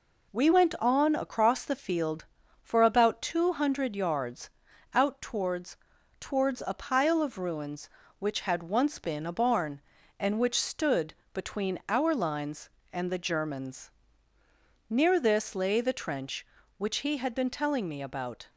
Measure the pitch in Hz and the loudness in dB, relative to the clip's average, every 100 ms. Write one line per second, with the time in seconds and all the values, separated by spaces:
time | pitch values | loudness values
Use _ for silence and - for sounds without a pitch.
0 | _ _ _ 208 294 359 349 - 240 269 | _ _ _ 2 6 6 6 2 2 4
1 | 302 302 - - 220 254 - - - 170 | 4 2 -2 2 2 2 -4 -6 -2 0
2 | 160 156 - _ _ _ - 226 226 240 | 0 -2 -10 _ _ _ 0 4 6 6
3 | 233 - - 330 349 277 294 269 262 202 | 4 2 -4 0 2 2 0 0 -2 0
4 | 185 147 123 123 - _ _ - _ 240 | 0 0 -2 -8 -18 _ _ -20 _ 2
5 | 277 - - 214 185 180 180 - _ _ | 2 0 -8 -4 -2 -2 -8 -18 _ _
6 | _ _ - 269 269 254 - - - 262 | _ _ -4 0 0 -2 -6 -6 0 2
7 | 302 330 294 190 180 156 147 147 - - | 4 2 0 -2 -4 -4 -6 -10 -14 -20
8 | - _ 202 - - 175 170 214 285 - | -20 _ -4 -2 -2 -2 0 0 0 -2
9 | 175 151 160 175 247 220 151 143 _ _ | -6 -4 -4 0 0 2 -2 -8 _ _
10 | _ _ 202 214 240 - - - 302 208 | _ _ -2 0 0 0 -4 -2 2 2
11 | 156 _ _ - - - 190 185 - 175 | 0 _ _ -8 -6 -4 -4 -4 -2 0
12 | 320 294 165 147 147 151 - _ _ 175 | 2 0 0 -2 -6 -8 -16 _ _ -6
13 | 180 180 180 160 156 135 131 131 - _ | -4 -4 -2 -2 -2 -6 -8 -12 -20 _
14 | _ _ _ _ _ _ _ _ _ 226 | _ _ _ _ _ _ _ _ _ 2
15 | 330 370 240 214 - 190 190 214 240 254 | 4 4 4 2 0 -4 0 0 0 -4
16 | - 139 135 - - _ _ _ 208 - | -6 -6 -6 -10 -12 _ _ _ -4 -2
17 | 285 294 247 233 254 - 294 277 180 143 | -4 -2 -4 -2 -4 -2 -2 -2 -2 -6
18 | 139 139 123 113 - | -6 -6 -6 -8 -16